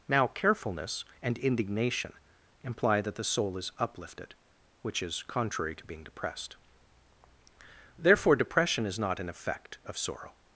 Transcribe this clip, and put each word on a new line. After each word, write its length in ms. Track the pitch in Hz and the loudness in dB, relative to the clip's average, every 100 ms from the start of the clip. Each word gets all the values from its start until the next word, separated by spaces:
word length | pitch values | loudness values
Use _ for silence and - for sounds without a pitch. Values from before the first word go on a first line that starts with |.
| - | 4
Now 200 | 139 127 | 4 4
carefulness 760 | - 196 214 110 82 78 - - - | 4 2 2 -2 -4 -6 -8 -10 -6
and 160 | 120 117 | -4 0
indignation 760 | 135 120 98 104 120 - - - - - _ _ | 2 2 0 0 0 0 -6 -10 -20 -20 _ _
imply 380 | - 117 117 104 | -10 0 4 4
that 140 | 104 | 2
the 80 | 104 | -4
soul 340 | 104 - 101 92 | -2 0 0 -2
is 140 | - - | -8 -4
uplifted, 560 | 120 - 85 - 87 - _ _ _ _ | -4 -4 -14 -12 -14 -16 _ _ _ _
which 200 | 110 - | -6 -4
is 220 | 87 - | -4 -6
contrary 520 | - 123 110 - 80 | -4 -2 -2 -2 -4
to 100 | 80 | -6
being 180 | - 80 | -12 -14
depressed. 520 | 78 - 82 - - - - - - - - - - - - _ - - - - | -14 -8 -8 -6 -14 -16 -20 -20 -20 -20 -20 -20 -20 -20 -20 _ -20 -20 -20 2
Therefore 380 | 170 208 190 | 6 6 8
depression 500 | 131 120 - 170 - | 6 6 2 2 0
is 140 | 107 98 | -2 -2
not 200 | 101 92 | -2 -2
an 100 | 90 | -4
effect 480 | - - - - - | -6 -6 -6 -8 -14
of 120 | - - | -10 -6
sorrow. 360 | - 73 - - _ | -6 -6 -12 -16 _